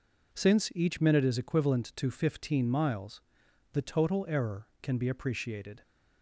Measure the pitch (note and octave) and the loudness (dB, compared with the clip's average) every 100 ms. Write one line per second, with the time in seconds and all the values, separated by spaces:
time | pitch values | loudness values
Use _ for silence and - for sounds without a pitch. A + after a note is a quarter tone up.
0 | _ _ _ - F#3+ G#3+ - F3 F3 - | _ _ _ 0 4 4 2 -2 -2 2
1 | D#3+ D3+ C3 A#2+ - D#3+ C#3+ B2 A#2 - | 4 6 4 0 0 0 2 0 -2 -4
2 | C3 - D#3+ - - C#3+ A#2+ C3+ D#3 G#2+ | -4 0 -2 -2 -2 0 2 0 0 -2
3 | G2 - _ _ _ _ _ D3 - E3 | -8 -16 _ _ _ _ _ -4 -2 0
4 | D#3+ G3 F#3+ D3+ A2+ G2+ - _ - B2 | 0 0 -2 -2 -2 -6 -12 _ -4 -2
5 | B2 B2+ C#3 A2 B2 G#2+ G2+ G#2 _ _ | -2 -2 -4 -4 -6 -8 -10 -16 _ _
6 | _ _ | _ _